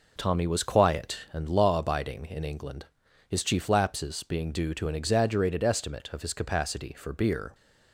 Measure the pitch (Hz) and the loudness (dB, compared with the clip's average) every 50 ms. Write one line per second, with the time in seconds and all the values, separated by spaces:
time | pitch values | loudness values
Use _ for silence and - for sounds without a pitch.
0 | _ _ _ - - 95 87 87 87 85 82 82 - - - 110 98 87 78 76 | _ _ _ -4 0 2 2 2 2 2 0 0 -2 4 6 6 8 8 4 0
1 | - - - - - - - 80 78 76 90 101 104 98 85 82 78 - 76 73 | -4 -8 -10 -12 -12 -8 -6 -6 -4 0 4 4 6 6 4 2 0 0 -2 -2
2 | 71 69 - - - 82 - 78 80 73 73 73 - - 67 71 - _ _ _ | -4 -6 -8 -10 -10 -8 -6 -6 -6 -6 -6 -6 -8 -10 -10 -12 -14 _ _ _
3 | _ _ _ _ _ _ - - - - 104 90 - - 104 104 98 92 - - | _ _ _ _ _ _ -4 -2 0 0 0 0 2 4 4 4 4 2 0 -6
4 | 80 71 - - - _ 90 82 80 80 76 87 82 78 80 - - 80 78 78 | -8 -6 -8 -10 -6 _ -4 -2 -2 -2 -2 -2 -2 -2 -2 -2 -2 -2 -2 -2
5 | 80 80 110 113 113 113 110 101 95 92 85 98 107 117 117 - - 87 71 - | 0 2 4 4 4 2 2 2 2 2 2 2 2 2 2 0 -4 -6 -10 -10
6 | - - - - - - - - - - 95 80 76 - - 78 - - - - | -10 -10 -10 -8 -6 -6 -6 -6 -4 -2 0 -2 -2 -2 -4 -8 -8 -10 -12 -10
7 | - - 71 - 110 110 82 58 50 - - _ _ _ _ _ _ _ | -10 -10 -2 0 0 0 0 0 -4 -10 -14 _ _ _ _ _ _ _